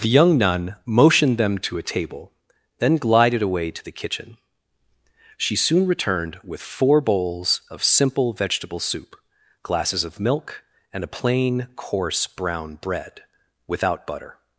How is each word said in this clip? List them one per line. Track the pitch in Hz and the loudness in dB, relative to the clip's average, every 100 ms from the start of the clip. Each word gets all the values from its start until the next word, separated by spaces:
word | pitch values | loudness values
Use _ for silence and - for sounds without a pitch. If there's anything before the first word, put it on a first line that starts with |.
The | 113 131 | 4 6
young | 175 151 | 6 6
nun | 98 90 90 - | 2 0 -4 -10
motioned | - 110 156 - 139 117 | 0 6 6 6 2 2
them | 104 98 | 0 0
to | - 85 | -4 -8
a | |
table, | - 101 80 71 - _ _ _ _ _ | -6 -6 -6 -10 -16 _ _ _ _ _
then | 127 | 2
glided | 160 120 113 120 120 | 2 4 4 4 2
away | 101 90 85 | 0 -2 -4
to | - | -8
the | - | -16
kitchen. | - - - - 110 _ _ _ _ _ _ _ _ _ _ | -12 -8 -8 -12 -20 _ _ _ _ _ _ _ _ _ _
She | - | -4
soon | 104 - 170 | -2 2 2
returned | 190 175 - 90 82 - | 2 0 0 -2 -2 -10
with | 95 80 | -12 -12
four | - - 135 151 | -12 0 4 4
bowls | 123 98 90 87 90 - _ | 4 0 0 -4 -4 -4 _
of | - | -4
simple | - - 139 143 123 | 0 2 2 2 -2
vegetable | 107 98 - - 85 | -2 -4 -4 -6 -8
soup, | - 78 - - _ _ _ _ | -6 -8 -10 -20 _ _ _ _
glasses | - 85 85 87 82 | -4 -2 -2 -4 -6
of | - | -4
milk | 107 147 - - _ _ _ | -2 -2 -4 -18 _ _ _
and | 98 | -10
a | 85 | -10
plain | - 123 127 127 123 123 - | -4 -2 0 0 -2 -6 -14
coarse | - 98 87 - - | -6 -4 -2 -4 -6
brown | - 90 82 78 76 | -6 -4 -4 -8 -10
bread | 92 87 76 - _ _ _ _ - | -6 -6 -8 -20 _ _ _ _ -8
without | 87 92 85 - | -2 -2 -2 -6
butter. | 73 - - _ | -10 -12 -20 _